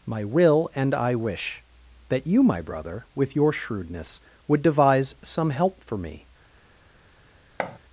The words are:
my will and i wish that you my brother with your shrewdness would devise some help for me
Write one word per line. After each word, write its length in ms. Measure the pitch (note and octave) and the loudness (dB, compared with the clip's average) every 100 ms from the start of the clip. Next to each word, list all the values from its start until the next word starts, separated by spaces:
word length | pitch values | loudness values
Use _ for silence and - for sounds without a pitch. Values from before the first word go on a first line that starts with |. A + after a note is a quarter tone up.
my 180 | - A2 | -8 -8
will 460 | G#2 C#3+ F3 D3+ E3 | -2 2 4 4 0
and 220 | C#3 C3+ | -2 -2
i 200 | C3 A#2+ | 0 -2
wish 480 | B2 A2+ F2+ - - _ _ _ - - | -2 -4 -6 -10 -12 _ _ _ -20 -6
that 180 | C3 D#3+ | -4 0
you 160 | A3 | 4
my 180 | C4 F2+ | 4 2
brother 440 | D#2+ D#2+ D#2+ G2 - | -6 -10 -10 -12 -10
with 200 | - C3+ | -4 -2
your 180 | D3 D3+ | 2 2
shrewdness 680 | D3 - G#2 E2 F2 - - _ _ - | 0 -6 -8 -6 -10 -10 -12 _ _ -2
would 160 | D3 | 2
devise 520 | D#3+ D3+ C#3 C3+ C3+ - | 4 6 6 6 0 -6
some 280 | - - D#3+ | -6 -2 -2
help 320 | C3 F3+ - | 0 -2 -2
for 160 | - G#2 | -8 -8
me 300 | E2 D2 - _ _ _ _ _ _ _ _ _ _ _ _ _ - - _ | -8 -12 -20 _ _ _ _ _ _ _ _ _ _ _ _ _ -10 -10 _